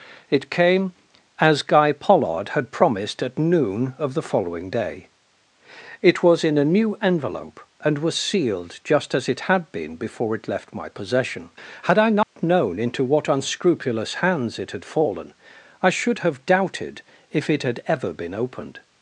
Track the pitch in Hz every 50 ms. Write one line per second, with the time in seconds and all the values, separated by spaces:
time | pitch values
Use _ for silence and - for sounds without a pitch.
0 | - - - - _ _ 156 139 - _ - - 175 180 185 190 190 185 - _
1 | _ _ _ _ _ _ _ - 147 156 156 - - - 170 151 151 151 147 -
2 | - - 202 160 117 85 82 82 107 - - 151 135 - - - 190 160 117 98
3 | 104 104 - - 147 127 - - 156 165 180 170 135 98 95 110 127 135 131 -
4 | 156 135 131 160 147 - - 123 95 87 85 85 90 95 98 117 104 82 73 92
5 | - _ _ _ _ _ _ _ _ _ _ _ _ - - - - - - -
6 | - 180 170 - - 175 170 151 - 160 151 143 143 151 175 208 226 214 196 185
7 | 220 190 180 160 131 104 82 78 76 78 _ - - _ _ _ - 151 151 143
8 | 156 165 151 - - - - 202 147 117 98 87 87 87 - - _ - 151 139
9 | - - - 139 - - 123 - - - 185 190 160 _ - 87 78 76 82 82
10 | 113 110 - - 123 107 113 104 - - 104 92 - - - 104 78 78 _ -
11 | 101 92 117 131 123 - - 92 85 - _ - - - - - - - 180 208
12 | 214 226 214 202 214 _ _ - - 165 180 180 143 98 85 98 117 120 - -
13 | 135 123 147 151 143 - 143 135 131 - - - - 180 160 - - 131 113 110
14 | 104 - - - - 185 185 151 120 107 - - 98 - - 98 - - - 160
15 | 156 120 95 82 78 73 - _ _ - - - - - - _ - 185 175 -
16 | - 240 233 - - 170 143 127 _ - 185 190 196 175 - - - 69 107 -
17 | _ _ - _ _ _ - 156 - - 156 147 - 131 117 - - - 165 139
18 | - 95 78 76 87 85 92 104 123 127 - - 73 71 65 - _ _ _ _